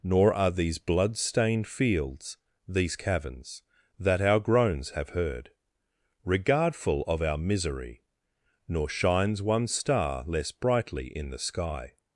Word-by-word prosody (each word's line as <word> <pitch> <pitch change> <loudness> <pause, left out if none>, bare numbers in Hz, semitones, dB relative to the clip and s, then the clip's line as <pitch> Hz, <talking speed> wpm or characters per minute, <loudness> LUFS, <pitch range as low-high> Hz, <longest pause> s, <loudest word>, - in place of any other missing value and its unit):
Nor 95 +3 +5
are 95 -2 +2
these 85 -2 -2
blood 95 +7 +1
stained 110 -1 +1
fields, 90 - -2 0.3
These 95 -3 0
caverns, 60 0 -5 0.4
that 95 0 +2
our 100 +2 +5
groans 110 - +2
have - - -6
heard, 85 -9 -4 0.7
Regardful 120 - +1
of 80 0 -2
our 75 -2 0
misery; 80 -8 -3 0.7
Nor 75 -3 -2
shines 100 +2 +1
one 110 +3 +1
star 70 - 0
less 80 -3 -3
brightly 120 - -1
in 75 +2 -9
the - - -11
sky. - - -5
95 Hz, 130 wpm, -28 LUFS, 80-105 Hz, 0.7 s, Nor